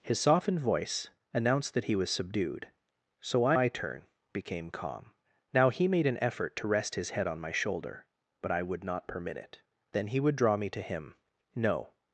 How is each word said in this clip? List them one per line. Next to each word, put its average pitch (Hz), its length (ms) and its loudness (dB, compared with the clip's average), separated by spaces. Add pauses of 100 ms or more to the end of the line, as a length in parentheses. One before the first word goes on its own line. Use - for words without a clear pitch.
His - 180 0
softened 170 400 4
voice 98 500 0 (240)
announced 127 400 2
that 123 120 0
he 110 100 2
was 92 140 2
subdued; 92 600 -2 (500)
so - 240 2
I, 135 140 6
my 127 180 4
turn, 69 360 -6 (280)
became 85 380 -6
calm. - 400 -8 (420)
Now 131 160 6
he 175 200 2
made 175 180 2
an 123 160 0
effort 117 340 -2
to - 100 -4
rest 104 280 0
his 90 160 -4
head 95 160 -2
on 80 140 -4
my 80 100 -6
shoulder, - 560 -4 (340)
but 90 100 -4
I 87 120 0
would 90 220 -4
not 90 220 -4
permit 87 300 -8
it. - 240 -16 (320)
Then 104 160 0
he 131 120 0
would 147 160 2
draw 110 200 4
me 104 140 -4
to 104 100 -6
him: 80 340 -8 (400)
no. 98 340 0 (240)